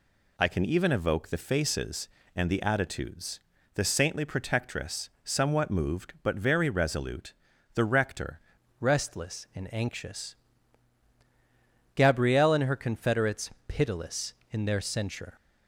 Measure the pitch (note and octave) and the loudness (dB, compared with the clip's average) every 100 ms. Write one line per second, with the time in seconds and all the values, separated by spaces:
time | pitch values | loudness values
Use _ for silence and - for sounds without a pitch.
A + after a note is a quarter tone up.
0 | _ _ _ - F2 - F#2+ E3 F3+ A#2+ | _ _ _ 0 0 2 2 2 2 2
1 | E2 D#2+ - E2 - C3+ D3 - A1+ - | 2 0 -2 -8 -2 -2 0 -2 -4 -8
2 | - _ _ F2+ F2 F#2+ G#2 G#2+ F2+ - | -12 _ _ -2 0 0 0 0 -2 -4
3 | B1+ E2+ - - _ _ _ - G2 - | -8 -8 -12 -12 _ _ _ -2 0 2
4 | D3 D3 D3+ C3+ - B2 - - C2+ - | 0 0 -4 -4 0 -2 -2 -8 -6 -8
5 | - _ - - C#3 D3+ D#3 F#2+ C#2+ F2 | -12 _ -6 0 2 2 0 0 0 -2
6 | - - A2 G2+ G#2+ E3 D#3+ F2+ D#2 D#2+ | -6 -4 -4 0 0 2 2 0 0 -2
7 | C2 B1 - _ _ _ _ - A2 C3+ | -6 -8 -12 _ _ _ _ 0 4 2
8 | C3 - - - _ _ _ _ A#2+ C#3+ | 0 -6 -10 -10 _ _ _ _ 2 2
9 | - - E2+ - - F#2+ F#2+ A2 A#2 - | 0 -8 -10 -12 -12 -12 -6 -2 -4 -4
10 | F2+ - - - _ _ _ _ _ _ | -12 -12 -14 -16 _ _ _ _ _ _
11 | _ _ _ _ _ _ _ _ _ - | _ _ _ _ _ _ _ _ _ 6
12 | C3+ B2 B2 C3 D#3 D3+ C3+ C#3 A#2+ A2 | 6 6 4 6 6 4 2 0 -2 -2
13 | B2 A#2 A2 G#2 - - - - C#3+ E2+ | 0 2 2 0 -10 -12 -10 -2 0 -2
14 | E2 - - _ _ A2+ G#2 G2+ - A#2 | -6 -8 -8 _ _ -4 -2 -2 -2 -4
15 | G2+ - F2 - _ _ | -4 -8 -14 -16 _ _